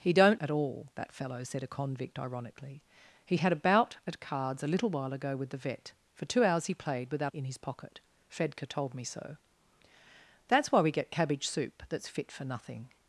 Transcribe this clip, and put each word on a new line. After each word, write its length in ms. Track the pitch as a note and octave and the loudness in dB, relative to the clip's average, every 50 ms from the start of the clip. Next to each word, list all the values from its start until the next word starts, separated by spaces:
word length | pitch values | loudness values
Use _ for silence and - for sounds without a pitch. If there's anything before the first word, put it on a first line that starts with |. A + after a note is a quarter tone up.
"He 120 | - F3+ E3+ | 2 6 8
don't 280 | F#3+ F#3+ G3+ A3 - | 10 10 10 8 4
at 100 | D3+ C#3+ | 0 -2
all, 380 | D3+ D3+ D3 C3+ A#2 A#2+ - C#3 _ | 0 0 0 -2 -4 -8 -12 -12 _
that 160 | - - - | -10 -10 -10
fellow," 320 | - - C#3 C3 C3 A#2+ B2+ | -8 -8 -8 -6 -6 -8 -8
said 180 | - - C3+ | -6 -6 -6
a 60 | C3 | -6
convict 500 | - - - C#3 C#3 C3 B2+ C3 - _ | -6 -4 -4 -2 -2 -2 -4 -6 -8 _
ironically. 640 | C#3+ C3+ B2+ B2+ B2 A#2+ A2+ _ - C3+ C3+ C3+ D3 _ _ _ - - - - _ _ | -8 -6 -6 -6 -8 -8 -10 _ -14 -14 -14 -14 -16 _ _ _ -20 -20 -20 -20 _ _
"He 140 | - F3+ | 0 0
had 160 | E3+ E3+ F#3 E3+ | 4 4 2 2
a 80 | D3+ | 4
bout 360 | - F3+ G3 A3 A#3+ - - - _ | 4 6 6 6 4 2 -4 -14 _
at 120 | - - - | -12 -12 -12
cards 440 | - - D3 C3+ C3+ C3 C3 C3 D3+ | -8 -6 -4 -2 -2 -2 -2 -2 0
a 40 | |
little 220 | D3 E3+ F#3 A#3+ A3 | 0 0 2 2 0
while 240 | E3+ C#3+ C3+ C3 C#3 | 0 -2 -2 -4 -6
ago 240 | C3 C#3+ C#3 C3+ | -4 -4 -4 -4
with 140 | C3 C3+ B2+ | -4 -6 -6
the 100 | - C3 | -8 -6
vet; 320 | - C#3 A#2+ - _ - _ _ _ _ _ | -6 -6 -6 -6 _ -20 _ _ _ _ _
for 100 | - - | -10 -8
two 180 | - - B3 A#3 | 0 2 4 4
hours 220 | F#3+ E3+ E3+ - | 4 4 2 0
he 80 | - F3+ | -2 -6
played 380 | - - D#3 C3+ B2 B2+ B2+ | -4 -2 -4 -2 -2 -4 -4
without 200 | D3+ C#3+ D3 C#3+ | -4 -2 -2 -4
in 120 | - D#3 C3+ | -4 -4 -8
his 140 | C3 C3 - | -8 -8 -8
pocket. 420 | - C#3 C3 - - - _ - _ _ _ _ _ _ | -8 -10 -10 -10 -14 -18 _ -20 _ _ _ _ _ _
Fedka 380 | - - E3 D3+ - - C#3+ - | -4 -2 -2 -2 -2 -8 -10 -6
told 260 | - D3+ C#3+ C3 B2+ | -4 -4 -4 -4 -4
me 80 | B2+ | -8
so." 340 | B2 - - - - - D3+ - _ _ _ _ _ _ _ _ _ _ _ - - - - - - - _ _ _ | -10 -8 -10 -10 -12 -12 -14 -16 _ _ _ _ _ _ _ _ _ _ _ -20 -20 -20 -20 -20 -20 -20 _ _ _
"That's 240 | - A#3 C#4+ C#4+ - | 4 4 4 4 6
why 100 | - G#3+ | 4 6
we 120 | D#3+ D#3+ | 6 4
get 180 | C#3 D3+ C#3 _ | 2 0 -4 _
cabbage 380 | - D#3+ E3 D3 D3 C3+ - - | 0 0 2 2 0 -2 -2 -4
soup 340 | - E3 C3+ - _ - - - | -2 -2 -4 -4 _ -14 -10 -8
that's 200 | E3 D3 - - | -8 -8 -8 -8
fit 220 | - - C#3 - | -8 -8 -8 -8
for 140 | - - C#3+ | -10 -10 -8
nothing." 460 | C3 B2+ A#2+ - - A#2+ A2 A#2+ B2+ _ _ _ | -8 -8 -10 -10 -14 -14 -14 -14 -16 _ _ _